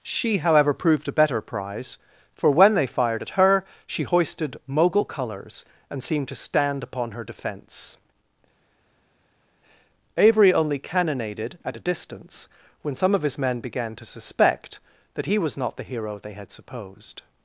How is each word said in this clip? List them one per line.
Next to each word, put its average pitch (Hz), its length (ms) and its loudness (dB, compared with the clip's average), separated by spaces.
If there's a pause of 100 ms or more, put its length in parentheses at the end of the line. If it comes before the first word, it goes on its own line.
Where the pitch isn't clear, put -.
She, - 360 -2
however, 147 340 4
proved 156 340 2
a - 60 -4
better 147 280 2
prize; 101 580 -8 (360)
for - 140 4
when 185 240 8
they 160 140 2
fired 117 340 0
at - 160 -6
her 190 260 4 (220)
she - 160 -6
hoisted 165 640 0
Mogul 165 400 2
colors, 110 580 -8 (280)
and 135 100 -6
seemed 147 280 -2
to - 60 -8
stand 143 460 0
upon 123 300 -6
her 117 120 -10
defence. - 720 -8 (2250)
Avery 202 360 6
only 151 260 0
cannonaded 123 840 -4
at 123 120 -6
a - 100 -6
distance, - 600 -6 (340)
when 143 140 -4
some 190 200 2
of 160 80 0
his 147 140 -2
men 127 240 -2
began 113 360 -6
to 113 100 -14
suspect - 720 0 (360)
that 135 120 -4
he 190 120 0
was 165 200 -2
not 127 180 -4
the 120 80 -10
hero 107 340 -6
they 104 160 -12
had 101 180 -10
supposed. 104 720 -14 (220)